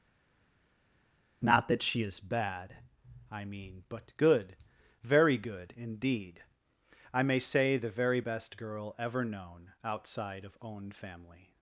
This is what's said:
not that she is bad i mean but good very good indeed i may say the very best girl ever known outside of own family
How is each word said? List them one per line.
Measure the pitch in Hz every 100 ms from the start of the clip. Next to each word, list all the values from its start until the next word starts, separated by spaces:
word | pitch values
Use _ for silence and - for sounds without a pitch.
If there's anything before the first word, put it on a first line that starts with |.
| _ _ _ _ _ _ _ _ _ _ _ _ _ _
not | 117 117 -
that | 120
she | - 120
is | 104 -
bad | 92 117 101 92 92 - - _ - - -
i | 107
mean | 101 101 95 92 -
but | 110 - -
good | 156 135 95 - - _ _ _
very | 117 143 160 123
good | 113 98 90
indeed | - 117 107 131 120 92 85 - _ _ _ _ - -
i | 127
may | 135 131
say | - 139 135 135
the | 113
very | 104 123 127
best | 117 113 - 104
girl | 113 107 107 -
ever | 117 127
known | 120 101 90 87 87 _
outside | 113 107 - - 104 98
of | 98 _
own | 113 104 98
family | - 98 87 87 85 92 _